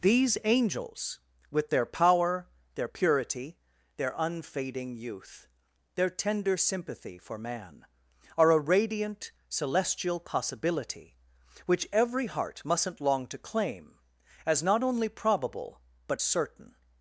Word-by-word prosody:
These 235 +6 +5
angels, 225 - +1 0.3
with 150 0 0
their 125 - +3
power, 175 +2 +4 0.3
their - - -3
purity, - - 0 0.4
their 130 -2 -2
unfading 135 -6 -4
youth, 115 - -11 0.5
their 185 +1 +3
tender 195 +1 0
sympathy 175 - -2
for 110 - -10
man, 110 -7 -9 0.5
are 160 0 +8
a 155 - +6
radiant 210 +5 0 0.2
celestial 175 +3 0
possibility 165 - -3 0.5
which 180 -1 +2
every 240 +4 +2
heart - - -5
mustn't 170 +1 +1
long 135 -2 +1
to - - -9
claim 180 - -4 0.5
as 160 -1 +3
not 210 +7 +3
only 235 -4 +1
probable 215 - -2 0.3
but - - -1
certain. - - -1
175 Hz, 115 wpm, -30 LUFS, 140-210 Hz, 0.5 s, are